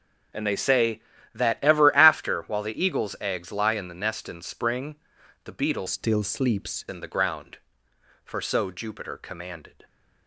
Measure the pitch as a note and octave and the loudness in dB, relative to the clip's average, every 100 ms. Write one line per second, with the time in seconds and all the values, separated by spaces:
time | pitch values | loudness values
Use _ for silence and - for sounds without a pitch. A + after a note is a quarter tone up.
0 | _ _ _ - G#2+ G2 - C3 A#2 G#2+ | _ _ _ -4 -2 -2 2 4 2 -2
1 | _ - - A2 A#2+ A2+ C#3+ D3+ D3 C#3 | _ -20 -20 0 0 4 4 6 6 8
2 | D#3 - - F2+ - G#2 G#2 A2 F#3 C3+ | 8 6 -4 -4 -2 -4 -2 -2 -2 0
3 | G#2 - G2+ F#2 F2 G2+ G#2+ A2 F#2 F2 | -2 -4 -4 -6 -6 0 0 0 -6 -4
4 | G#2+ - - E2+ - - A#2 B2 C#3+ D3+ | -4 -4 -10 -10 -12 -2 -2 -2 -6 -12
5 | _ _ - _ - F#2+ D3+ A2 F#2 - | _ _ -20 _ -16 -4 -2 -2 -4 -2
6 | - G#2+ G2+ - C3 G2+ - - - F#2 | 2 2 0 0 0 0 -2 -10 -10 -10
7 | E2 G2 F#2+ D#2 D2 - _ _ _ _ | -6 0 0 -2 -10 -20 _ _ _ _
8 | _ _ - G#2 - B2 G2 F#2 A2+ G#2+ | _ _ -8 -6 -2 -2 -2 -6 -10 -8
9 | D#2 C#2+ - F2 F2+ E2+ D2 _ - _ | -10 -10 -12 -10 -10 -12 -14 _ -20 _
10 | _ _ | _ _